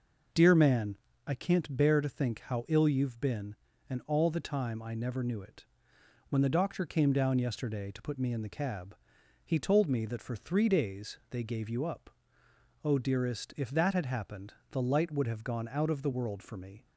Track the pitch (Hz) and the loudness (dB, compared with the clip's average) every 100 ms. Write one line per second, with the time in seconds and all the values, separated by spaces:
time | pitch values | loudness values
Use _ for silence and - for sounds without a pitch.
0 | _ _ _ - 170 170 147 123 104 101 | _ _ _ 6 8 8 6 4 0 -8
1 | _ _ - 135 - 175 - 127 147 151 | _ _ -6 -6 2 0 0 2 4 4
2 | 143 - 131 110 - 120 120 156 156 135 | 0 -2 -2 -2 -4 -6 0 2 4 2
3 | 135 117 139 110 101 104 _ _ _ 127 | -2 -2 -2 -2 -6 -12 _ _ _ -8
4 | - 151 165 160 - 143 120 110 113 113 | -2 0 0 -2 -6 -4 -4 -4 -6 -4
5 | 123 127 120 113 95 - - _ _ _ | -4 -2 -4 -4 -8 -18 -20 _ _ _
6 | _ _ _ 139 139 160 196 - 175 165 | _ _ _ 2 4 2 0 -2 -2 2
7 | 143 139 131 127 123 - 120 107 101 - | 4 4 2 2 0 -4 -6 -4 -8 -8
8 | - 139 127 117 107 - 139 98 92 - | -8 -4 -2 -2 -6 -4 -4 -4 -10 -18
9 | _ _ _ _ _ 160 - 208 175 123 | _ _ _ _ _ -2 4 4 4 0
10 | 110 117 - 117 - 185 220 185 104 98 | -2 -6 -6 -10 -2 0 4 2 0 -6
11 | 107 - _ 123 113 113 107 117 160 120 | -12 -16 _ -8 -4 -4 -2 -2 -4 -6
12 | - _ _ _ _ _ _ _ 151 139 | -14 _ _ _ _ _ _ _ 0 0
13 | 127 131 123 113 - - 123 143 180 185 | 2 0 0 -4 -8 -8 -2 2 2 0
14 | 135 127 101 98 101 - _ 135 123 143 | -2 -4 -6 -10 -12 -18 _ -2 2 2
15 | 170 147 120 110 110 117 113 135 156 147 | 2 0 -2 -2 -4 -4 -4 -2 0 0
16 | 139 127 120 101 - 98 95 101 _ | -2 -2 -4 -6 -10 -12 -12 -16 _